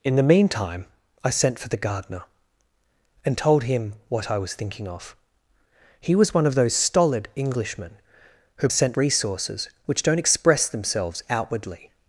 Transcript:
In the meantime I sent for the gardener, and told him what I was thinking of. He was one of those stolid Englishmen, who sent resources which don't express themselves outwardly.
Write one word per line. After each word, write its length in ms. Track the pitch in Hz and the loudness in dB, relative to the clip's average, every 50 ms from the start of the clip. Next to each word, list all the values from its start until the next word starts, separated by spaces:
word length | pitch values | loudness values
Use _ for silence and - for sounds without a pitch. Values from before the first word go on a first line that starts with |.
| _ | _
In 120 | 139 131 | 2 2
the 80 | 135 135 | 4 6
meantime 600 | 143 170 196 208 190 - 110 101 85 87 90 95 _ _ _ _ _ _ _ - | 6 6 6 6 4 2 -2 -4 -4 -6 -10 -12 _ _ _ _ _ _ _ -4
I 60 | 127 | -2
sent 300 | - - - 131 120 - | 0 2 0 0 0 -4
for 100 | - - | -6 -6
the 80 | - | -6
gardener, 460 | 101 - 107 101 95 - - 95 90 - _ _ _ _ _ _ _ _ _ _ _ _ _ _ _ _ _ _ _ _ | -4 -4 -4 -4 -6 -8 -10 -12 -12 -12 _ _ _ _ _ _ _ _ _ _ _ _ _ _ _ _ _ _ _ _
and 140 | 156 123 | -4 -4
told 260 | - - 156 151 147 120 | 0 2 4 4 4 2
him 300 | 123 131 120 110 104 104 - _ _ | 0 -2 -2 -4 -6 -10 -12 _ _
what 220 | 120 113 104 - | -6 -6 -2 -2
I 80 | 110 101 | -4 -4
was 160 | 95 92 - | -4 -6 -8
thinking 320 | - 110 101 - - 107 | -8 -8 -8 -8 -8 -10
of. 280 | 92 87 87 - - - _ _ _ _ _ _ _ _ _ _ _ _ _ _ _ _ _ | -10 -10 -12 -14 -18 -20 _ _ _ _ _ _ _ _ _ _ _ _ _ _ _ _ _
He 160 | - - 170 | -2 0 4
was 180 | 202 214 - - | 4 4 4 4
one 140 | 170 151 | 2 2
of 80 | 147 131 | 4 4
those 200 | 135 123 117 - | 4 2 2 2
stolid 540 | - - - - 180 175 156 131 110 107 - _ | 0 -2 2 2 2 2 2 0 -2 -6 -8 _
Englishmen, 600 | 139 135 139 131 123 104 - - - 95 82 - _ _ _ _ _ - - _ _ _ _ _ | -6 -4 -2 -2 -2 -4 -6 -8 -12 -14 -14 -16 _ _ _ _ _ -20 -20 _ _ _ _ _
who 120 | - - | -2 -2
sent 300 | 127 - - 139 127 117 | 0 2 2 0 0 2
resources 720 | 135 139 143 - - - 104 95 90 - - 101 104 - - _ _ _ | 0 0 0 0 -2 -2 -4 -4 -6 -6 -8 -8 -10 -10 -12 _ _ _
which 160 | - 143 - | -4 -4 0
don't 180 | - 156 156 170 | 0 0 0 2
express 480 | 160 - - - - 165 151 143 - | 2 0 0 4 6 4 4 4 0
themselves 560 | - - 113 101 - - 107 90 85 87 - - - | -4 -4 -6 -6 -4 -2 -2 -4 -4 -6 -10 -6 -4
outwardly. 640 | 123 113 - - 123 110 - 98 85 - - _ _ _ _ | -4 -4 -2 -4 -6 -6 -6 -10 -14 -14 -18 _ _ _ _